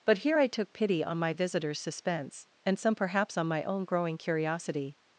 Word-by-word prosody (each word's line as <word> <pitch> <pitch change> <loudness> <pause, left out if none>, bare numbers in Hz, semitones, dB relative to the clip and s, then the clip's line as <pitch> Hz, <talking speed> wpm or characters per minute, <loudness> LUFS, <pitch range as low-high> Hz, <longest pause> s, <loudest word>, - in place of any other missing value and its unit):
But 220 -2 +6
here 305 +9 +4
I 275 -3 +7
took 215 -4 -3
pity 195 -8 +1
on 170 +1 -3
my 165 -1 +1
visitor's 165 -4 -1
suspense, 165 -2 -5 0.2
and 190 0 +2
some 225 -2 +2
perhaps 200 0 +1
on 165 -2 +1
my 160 -2 0
own 195 -1 -2
growing 175 -3 0
curiosity. 160 -3 -2
175 Hz, 195 wpm, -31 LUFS, 160-195 Hz, 0.2 s, I